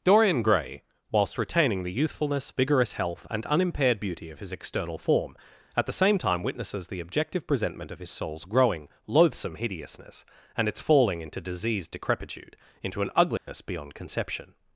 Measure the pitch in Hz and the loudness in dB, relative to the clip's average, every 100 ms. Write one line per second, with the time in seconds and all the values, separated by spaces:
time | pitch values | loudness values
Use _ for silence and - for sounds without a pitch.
0 | - 214 214 147 110 92 65 71 _ _ | 6 6 6 4 4 2 2 -12 _ _
1 | _ 110 101 - 110 170 143 95 90 95 | _ 0 2 -2 0 2 2 0 -2 -2
2 | 160 - 147 143 - - 135 139 120 - | -4 -2 -2 -2 -4 -2 2 2 2 0
3 | 90 85 - 110 - 156 180 147 131 107 | -4 -4 -6 -6 0 2 2 2 2 2
4 | 101 85 82 73 95 90 - 110 85 82 | -2 -4 -8 -10 -10 -8 -4 -4 -4 -2
5 | - 131 78 - - - _ - 117 - | 2 2 2 -12 -20 -20 _ -2 -2 2
6 | 196 202 104 90 104 - 110 101 90 92 | 2 4 2 0 -2 -4 -6 -6 -6 -8
7 | 87 147 160 175 - 135 98 - 85 92 | -4 -2 -2 -4 0 0 0 -2 -10 -8
8 | 90 - 85 78 87 113 123 85 76 _ | -8 -4 -4 -4 0 4 4 2 -6 _
9 | - 127 170 - 92 78 117 90 67 - | 0 6 6 4 -6 -4 -6 -6 -10 -12
10 | - - - - - - 110 - - 147 | -14 -18 -20 -20 -8 -2 -2 -2 4 6
11 | 110 85 80 - 90 90 110 107 85 87 | 6 0 -6 -8 -6 -4 -2 -2 -6 -8
12 | - 117 98 - - - _ _ 98 98 | -2 -2 -4 -10 -14 -20 _ _ -6 -2
13 | 101 - 180 113 - - - 85 73 - | 0 2 2 0 -4 -10 -6 -8 -8 -12
14 | 87 - - - 71 _ _ | -6 -4 -4 -8 -12 _ _